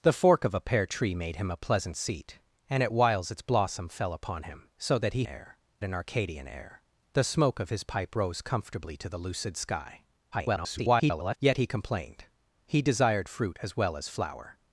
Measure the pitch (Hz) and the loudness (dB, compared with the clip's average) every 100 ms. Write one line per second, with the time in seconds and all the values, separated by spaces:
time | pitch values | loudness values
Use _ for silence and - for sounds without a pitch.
0 | 165 - 180 170 113 95 - 117 95 - | 4 6 6 6 4 -2 0 2 2 0
1 | 110 90 82 82 98 85 - 104 92 82 | -2 0 -4 -2 -4 -4 0 0 0 -6
2 | - 80 - - _ _ _ 135 123 117 | -6 -6 -10 -20 _ _ _ 0 2 6
3 | 120 101 90 - - 117 92 - 85 - | 6 4 0 -8 2 2 2 -2 -8 -4
4 | 95 82 - 85 82 - - _ - 127 | -4 -4 -6 -8 -8 -14 -20 _ 0 2
5 | 104 127 127 - - - _ _ 98 90 | 2 0 -4 -6 -16 -20 _ _ -6 -6
6 | - 123 95 73 67 69 - - _ _ | -4 -2 -2 -6 -12 -12 -14 -20 _ _
7 | _ - 131 - 143 - 98 107 - 107 | _ 0 2 4 2 2 -4 -4 -4 -4
8 | 90 113 92 85 - 120 - 98 80 76 | -2 -2 -2 -2 -4 -4 -4 -10 -10 -10
9 | 95 90 90 90 98 82 - 87 64 - | -8 -6 -6 -6 -6 -8 -4 -6 -6 -18
10 | _ _ _ - 117 98 92 - 117 120 | _ _ _ -4 0 -2 -2 -2 4 4
11 | 151 78 90 - 135 131 120 113 - 104 | 4 0 -4 2 2 4 0 -2 -2 -4
12 | 69 - - _ _ _ _ 151 139 120 | -4 -16 -20 _ _ _ _ 2 2 4
13 | 120 104 92 - 107 - 101 - 95 73 | 4 4 -2 -4 -4 -4 -8 -2 -2 -2
14 | - - 82 65 - - _ | -8 -6 -6 -6 -16 -20 _